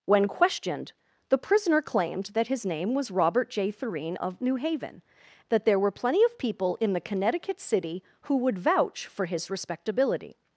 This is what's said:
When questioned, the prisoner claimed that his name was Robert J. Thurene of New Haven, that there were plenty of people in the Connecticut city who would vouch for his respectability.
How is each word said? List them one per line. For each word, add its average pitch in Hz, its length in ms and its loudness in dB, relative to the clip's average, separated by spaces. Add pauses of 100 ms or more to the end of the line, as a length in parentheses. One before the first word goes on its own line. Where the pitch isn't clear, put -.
When 202 220 4
questioned, 175 640 -2 (360)
the 269 80 6
prisoner 339 440 2
claimed 175 520 -2
that 226 140 0
his 247 180 -4
name 185 300 -2
was 277 160 -4
Robert 180 380 2
J. 202 220 -2
Thurene 175 460 -6
of 185 240 -6
New 254 140 -2
Haven, 262 460 -6 (480)
that 220 160 2
there 202 140 4
were 196 120 2
plenty 269 320 2
of 466 160 2
people 190 420 -2
in 208 120 2
the 175 80 0
Connecticut 220 600 -2
city 180 420 -2 (200)
who 277 140 0
would 240 220 0
vouch 277 480 0
for 190 200 -4
his 170 240 -6
respectability. 190 880 -2 (200)